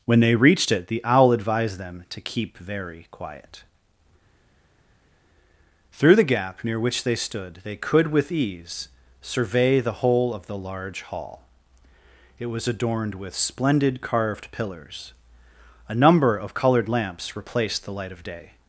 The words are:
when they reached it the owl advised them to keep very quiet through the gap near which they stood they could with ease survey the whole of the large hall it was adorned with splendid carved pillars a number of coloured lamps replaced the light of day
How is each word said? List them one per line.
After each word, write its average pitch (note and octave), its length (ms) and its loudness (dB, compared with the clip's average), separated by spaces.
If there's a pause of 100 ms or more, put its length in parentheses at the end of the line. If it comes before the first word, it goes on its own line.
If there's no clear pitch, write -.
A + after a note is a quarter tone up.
when A#2 140 6
they A#2 160 6
reached C#3 360 4
it F2+ 160 -2
the A2+ 180 -6
owl B2+ 260 6
advised A2 460 0
them F2+ 320 -12
to - 120 -12
keep - 360 -8
very F2+ 540 -10
quiet - 520 -16 (2250)
through D#3+ 240 6
the A3 80 4
gap G#2 400 -2
near A2+ 160 -4
which A#2+ 240 -2
they A#2+ 120 0
stood F#2 480 -10
they G#2 120 -10
could D#3+ 320 2
with D3+ 240 0
ease G2 560 -6 (340)
survey B2 580 2
the A2+ 240 -4
whole B2 300 2
of F#2+ 120 -12
the G#2 100 -8
large F#2+ 460 -10
hall - 420 -12 (920)
it A#2+ 80 -8
was A#2 240 -4
adorned A2 460 -2
with F#2+ 200 -12
splendid C3+ 640 0
carved A2 520 -2
pillars F2+ 600 -10 (760)
a A2 80 -6
number C#3 420 6
of F#2 160 -10
coloured B2 340 2
lamps G#2+ 480 -4
replaced G#2+ 500 -4
the G2+ 80 -10
light F#2+ 180 -8
of F2 100 -16
day E2+ 320 -14 (140)